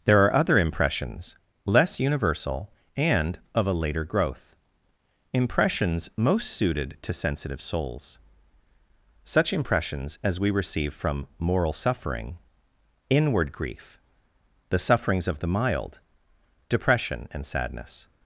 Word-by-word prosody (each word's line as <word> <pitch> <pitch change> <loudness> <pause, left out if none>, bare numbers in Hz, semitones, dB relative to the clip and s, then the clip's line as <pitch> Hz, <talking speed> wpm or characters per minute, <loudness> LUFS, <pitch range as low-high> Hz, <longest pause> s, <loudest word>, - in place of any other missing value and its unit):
There 105 -1 +8
are 100 - +3
other - - +5
impressions 80 -2 0 0.3
less 165 - +5
universal 135 - -1 0.3
and 80 +4 +2 0.2
of 110 -4 +2
a 95 - +1
later 80 -2 -2
growth, 75 - -3 0.8
impressions 90 -9 +1
most 190 - +3
suited 80 - -1
to - - -3
sensitive 70 - -3
souls, 70 -8 -5 1.1
such - - +3
impressions 75 +1 -1
as 95 -3 0
we 100 +1 +2
receive 85 -7 0
from 70 -2 -4
moral 85 -1 0
suffering, 115 - -2 0.7
inward 135 - +3
grief, - - -10 0.7
the 90 - +2
sufferings 95 -4 +3
of 85 -5 -2
the 90 - -4
mild, 105 +9 -1 0.7
depression, - - +1
and - - -8
sadness. - - -4
90 Hz, 115 wpm, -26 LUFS, 80-115 Hz, 1.1 s, There